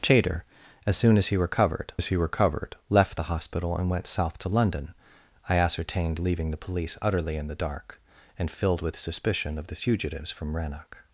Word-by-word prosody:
Chater, - - +5 0.4
as 100 -3 +4
soon 115 -2 +8
as 100 - +5
he 100 - +2
recovered 90 -2 +1
as - - 0
he 95 - +1
recovered, 85 -2 0
left - - +5
the - - -2
hospital 85 +1 -3
and 90 +1 -1
went 90 0 -2
south 85 -3 -1
to 95 - -5
London, 95 -7 +1 0.6
I 90 - +3
ascertained 85 -1 +1
leaving 85 -2 -1
the 75 - -4
police 85 -3 -4
utterly 85 -7 0
in 75 -1 -5
the 75 - -7
dark - - -7 0.4
and - - -2
filled 90 -5 0
with 80 - -4
suspicion 75 +1 0
of 75 +4 -9
the - - -8
fugitives 115 -4 -1
from 75 +1 -6
Rannoch. 75 -1 -8
85 Hz, 190 wpm, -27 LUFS, 80-90 Hz, 0.6 s, soon